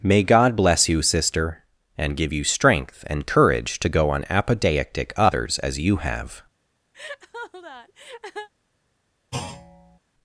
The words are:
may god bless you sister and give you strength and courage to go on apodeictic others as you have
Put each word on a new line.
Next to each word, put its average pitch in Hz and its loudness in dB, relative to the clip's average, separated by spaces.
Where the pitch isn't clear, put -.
may 98 4
god 117 4
bless 90 4
you 80 2
sister 80 -2
and 73 -4
give 76 -2
you 73 -4
strength 73 0
and 73 -4
courage 69 2
to 87 0
go 78 2
on 71 -2
apodeictic 90 -2
others 73 2
as 67 -6
you 90 2
have 58 -8